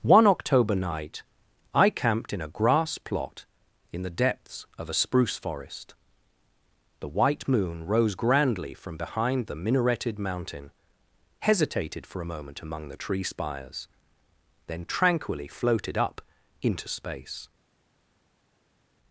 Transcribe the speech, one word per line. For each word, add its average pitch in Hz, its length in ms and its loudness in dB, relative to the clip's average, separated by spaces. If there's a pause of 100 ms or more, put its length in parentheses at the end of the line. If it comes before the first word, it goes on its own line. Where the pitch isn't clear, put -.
One 202 220 10
October 127 480 4
night 82 480 -2 (540)
I 190 160 6
camped 113 420 0
in 92 80 -4
a 78 60 -4
grass 135 500 2
plot - 480 -6 (480)
in 87 80 -4
the 92 80 -4
depths - 560 -2 (140)
of 82 100 -6
a 82 60 -4
spruce - 420 2
forest. - 560 -8 (1080)
The 78 60 -8
white 101 400 0
moon 87 380 0
rose 107 300 2
grandly 117 600 0
from 82 220 -10
behind 113 520 -2
the 76 100 -6
minareted 117 600 0
mountain, 87 540 -6 (680)
hesitated 135 680 0
for 90 140 -8
a 85 100 -4
moment 73 300 -8
among 78 260 -8
the 69 100 -10
tree 95 280 -4
spires, 69 640 -8 (760)
then 82 180 -6
tranquilly 101 640 0
floated - 480 0
up - 240 -2 (400)
into 101 260 0
space. - 640 -10 (1600)